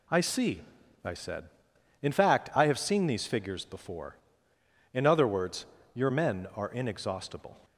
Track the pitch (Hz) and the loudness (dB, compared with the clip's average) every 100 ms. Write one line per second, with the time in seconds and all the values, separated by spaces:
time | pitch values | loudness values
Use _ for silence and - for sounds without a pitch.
0 | _ 165 170 - 233 92 - - - _ | _ 0 2 -2 -2 -4 -12 -20 -20 _
1 | 98 85 - 80 80 _ _ _ _ _ | -10 -8 -8 -10 -10 _ _ _ _ _
2 | 143 143 196 131 - 131 151 139 - 202 | -2 2 4 4 2 2 4 2 0 0
3 | 175 107 - 123 98 90 - 95 - 85 | 2 0 -2 -4 -4 -10 -10 -14 -10 -10
4 | 69 - _ _ _ _ _ _ _ 127 | -10 -16 _ _ _ _ _ _ _ 2
5 | 143 160 127 98 90 - - - - 120 | 4 6 4 2 -2 -6 -14 -20 -14 -2
6 | 135 131 160 95 95 - 101 120 127 101 | 0 2 0 -2 -6 -6 -6 -4 -6 -4
7 | 104 95 - - - - _ | -6 -6 -8 -14 -16 -20 _